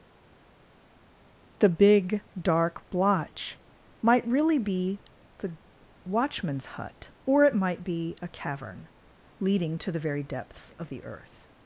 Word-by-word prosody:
The 205 - +7
big 200 +2 +5 0.2
dark 165 0 +1
blotch 190 -2 0 0.4
might 235 +1 +5
really 295 +5 +3
be 195 -2 -2 0.4
the 195 -4 -6 0.5
watchman's 185 - -1
hut - - -12
or 285 +2 +6
it 285 - +5
might 185 -3 -1
be 165 -2 -4
a 175 - -7
cavern 140 -5 -9 0.5
leading 185 -5 0
to 190 - -3
the 165 - -3
very 145 -2 -3
depths 140 - -9
of - - -10
the - - -11
earth. - - -16
185 Hz, 125 wpm, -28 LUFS, 165-210 Hz, 0.5 s, The